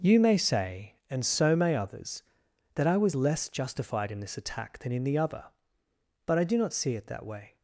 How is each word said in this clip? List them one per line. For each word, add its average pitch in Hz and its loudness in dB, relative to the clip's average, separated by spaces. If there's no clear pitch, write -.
"You 214 8
may 226 6
say 98 -2
and 127 -4
so 156 4
may 170 2
others - -6
that 147 0
I 175 2
was 202 2
less 139 0
justified 110 -4
in 101 -8
this - -10
attack - -10
than 123 -6
in 123 -2
the 139 0
other; - -2
but 165 2
I 175 4
do 226 0
not 214 0
see 123 -2
it 101 -10
that - -10
way. 104 -12